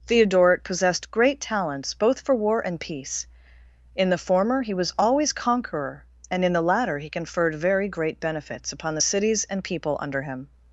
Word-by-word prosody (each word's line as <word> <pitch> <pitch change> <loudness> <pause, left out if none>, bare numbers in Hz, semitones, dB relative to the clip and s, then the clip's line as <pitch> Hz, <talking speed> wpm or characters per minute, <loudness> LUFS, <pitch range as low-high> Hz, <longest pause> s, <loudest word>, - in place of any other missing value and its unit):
Theodoric 190 -6 +5
possessed 180 -2 0
great 260 +5 +3
talents 165 - -3
both 235 +5 +2
for 275 - +2
war 220 -2 +1
and 170 -3 -5
peace; 135 - -6 0.7
in 190 -1 +2
the 180 - +3
former 200 +10 +1
he 215 -5 -5
was 180 -2 -1
always 270 +7 +4
conqueror, 175 - -3 0.3
and 185 - 0
in 180 -1 +3
the 170 - +2
latter 180 -3 +1
he 150 +2 -10
conferred 170 -1 -1
very 190 +6 +1
great 160 -5 -4
benefits 155 -3 -5
upon 155 +3 -6
the 155 - +3
cities 210 +4 +3
and 195 0 -4
people 160 -6 -4
under 140 -2 -4
him. 135 -1 -10
180 Hz, 180 wpm, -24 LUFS, 155-210 Hz, 0.7 s, Theodoric